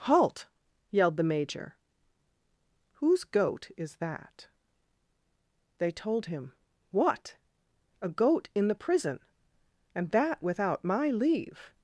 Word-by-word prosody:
"Halt!" 310 +7 +4 0.4
yelled 180 -6 +4
the - - +3
Major. 150 -3 -2 1.2
"Whose 345 +4 +3
goat 200 -2 0
is 160 -4 -9
that?" 165 -2 -9 1.3
They 175 0 0
told 220 +5 -3
him. 140 -6 -9 0.4
"What! - - +1 0.6
a 185 - -4
goat 235 - +3
in 205 0 +3
the 215 - +2
prison! 350 - -1 0.7
and 175 -1 -3
that 295 +8 +2
without 180 +1 -1
my 215 +11 +2
leave? 275 +7 -1
200 Hz, 110 wpm, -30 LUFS, 170-270 Hz, 1.3 s, Halt